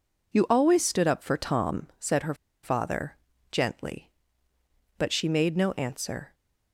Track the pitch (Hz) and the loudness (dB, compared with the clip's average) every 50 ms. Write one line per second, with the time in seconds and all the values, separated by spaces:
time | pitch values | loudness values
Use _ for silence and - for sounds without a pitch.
0 | _ _ _ _ _ _ - 208 190 - 233 247 285 320 349 339 - - - 185 | _ _ _ _ _ _ 2 2 4 4 4 4 6 6 4 4 2 0 0 2
1 | 175 160 135 - - - 139 - - - 156 123 95 85 - - - - _ _ | 2 2 2 -2 -2 -4 -4 -4 -2 -2 0 0 0 0 -4 -6 -8 -12 _ _
2 | - - 160 147 147 160 143 - _ _ _ _ _ - 131 120 110 - - - | -4 -2 -2 0 0 -2 -8 -8 _ _ _ _ _ -4 -2 -2 -2 -4 -4 -6
3 | - 147 - _ _ _ _ _ _ _ - - 135 107 - _ - - - - | -6 -10 -12 _ _ _ _ _ _ _ -2 -2 -2 -2 -4 _ -12 -12 -12 -12
4 | - _ _ _ _ _ _ _ _ _ _ _ _ _ _ _ _ _ _ _ | -18 _ _ _ _ _ _ _ _ _ _ _ _ _ _ _ _ _ _ _
5 | 156 - - - - 160 156 156 156 170 160 175 190 196 - - 139 123 135 - | -4 -2 -2 -2 -2 0 2 2 2 2 2 0 0 0 0 -4 -6 -6 -6 -8
6 | - - 123 120 - - _ _ _ _ _ _ _ _ | -10 -8 -8 -10 -12 -16 _ _ _ _ _ _ _ _